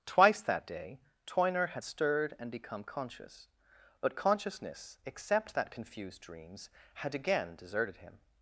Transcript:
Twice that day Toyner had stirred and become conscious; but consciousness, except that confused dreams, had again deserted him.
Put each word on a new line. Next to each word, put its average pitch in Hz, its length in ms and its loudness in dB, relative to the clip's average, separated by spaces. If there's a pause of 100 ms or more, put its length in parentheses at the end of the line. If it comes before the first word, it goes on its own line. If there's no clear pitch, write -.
Twice 208 360 8
that 87 260 0
day 87 320 -8 (260)
Toyner 180 440 2
had 123 160 -8
stirred 147 580 0
and 120 120 -8
become 113 320 -8
conscious; - 640 -10 (520)
but - 160 0
consciousness, - 920 0
except - 480 -2
that 110 180 -2
confused 101 500 -10
dreams, 82 480 -14 (260)
had 143 200 -4
again 135 400 0
deserted 95 420 -2
him. 87 220 -20 (220)